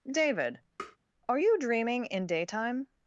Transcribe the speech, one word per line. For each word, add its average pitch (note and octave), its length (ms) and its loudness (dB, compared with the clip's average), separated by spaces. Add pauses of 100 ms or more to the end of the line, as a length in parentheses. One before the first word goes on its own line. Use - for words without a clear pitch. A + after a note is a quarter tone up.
"David, C4+ 500 0 (680)
are B3+ 100 2
you G4+ 220 4
dreaming A#3 480 0
in F#3+ 180 -2
daytime?" G#3+ 640 -2 (200)